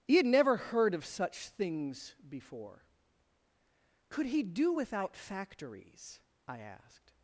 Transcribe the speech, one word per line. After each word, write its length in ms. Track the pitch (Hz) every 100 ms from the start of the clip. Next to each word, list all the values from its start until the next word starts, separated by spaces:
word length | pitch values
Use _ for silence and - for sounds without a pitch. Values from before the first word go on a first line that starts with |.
| -
He 100 | 330
had 80 |
never 320 | 247 262 277 233
heard 360 | - 233 220
of 120 | 170
such 440 | - - 185 - -
things 640 | - 185 156 143 131 - - 143
before. 600 | 139 - 123 104 95 _ _ _ _ _ _ _ _ _ _ _ _ _
Could 160 | -
he 180 | 269 294
do 300 | 208 175 330
without 440 | 320 254 208 185 -
factories? 1040 | - 196 196 - 139 98 - - - - _ _ -
I 100 | 120
asked. 560 | 107 95 - - _ _